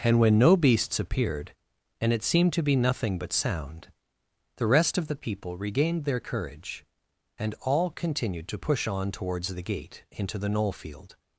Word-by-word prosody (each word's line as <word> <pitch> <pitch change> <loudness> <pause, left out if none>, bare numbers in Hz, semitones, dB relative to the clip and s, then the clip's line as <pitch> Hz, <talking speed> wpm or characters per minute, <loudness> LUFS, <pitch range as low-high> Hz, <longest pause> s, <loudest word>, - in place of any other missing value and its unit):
And 115 0 +5
when 110 -2 +6
no 170 +10 +8
beasts 130 - +3
appeared, 75 -1 -3 0.5
and 115 0 +2
it 115 -2 -1
seemed 175 +4 +4
to 170 - 0
be 145 -1 +3
nothing 125 -7 0
but 90 - -8
sound, 80 0 -2 0.7
the - - -1
rest 145 +12 +4
of 170 -4 -1
the 150 - -3
people 100 -9 -7
regained 145 - -1
their 135 -4 0
courage, 85 - -7 0.5
and 110 0 -4
all 145 +7 +1
continued 115 - -4
to - - -5
push 145 -7 -1
on 95 -1 -3
towards 90 -2 -4
the 90 - -7
gate - - -7
into 100 +1 -5
the 100 +1 -3
knoll 105 -1 0
field. 80 -6 -14
110 Hz, 180 wpm, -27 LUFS, 95-140 Hz, 0.7 s, no